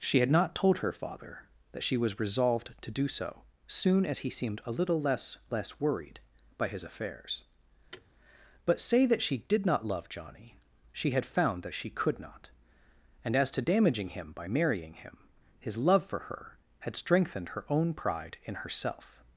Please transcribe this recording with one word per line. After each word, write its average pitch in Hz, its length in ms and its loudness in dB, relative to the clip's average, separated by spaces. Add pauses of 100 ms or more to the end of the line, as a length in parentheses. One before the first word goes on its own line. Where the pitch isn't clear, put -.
She - 160 2
had 123 120 4
not 165 240 4
told 190 240 4
her 95 120 0
father - 520 -10 (300)
that 131 100 -6
she - 120 0
was 117 240 0
resolved 117 640 0
to - 100 -10
do 139 160 0
so - 360 -6 (240)
soon 190 360 2
as 147 160 0
he 135 120 -4
seemed 110 340 -2
a 120 60 -4
little 165 280 0
less 139 380 0 (140)
less - 300 -4
worried 107 400 -2 (360)
by 107 120 -2
his 92 160 -6
affairs; - 580 -8 (1200)
but - 160 2
say 254 260 6
that 233 160 2
she 127 180 0
did 196 260 2
not 143 200 4
love 92 220 -2
Johnny 98 500 -14 (360)
she - 180 0
had 131 140 0
found 110 380 2
that 90 100 -8
she - 160 -8
could - 300 -2
not, - 320 -16 (680)
and 117 140 -2
as 135 160 2
to 127 100 0
damaging 127 520 2
him 78 220 -10
by 85 140 -10
marrying 98 500 0
him, - 340 -18 (320)
his 107 180 -6
love 165 260 4
for - 140 -6
her - 400 -10 (220)
had - 160 -6
strengthened 170 540 0
her - 180 -8
own 160 260 2
pride 82 480 -4
in - 140 -8
herself. - 680 -6 (140)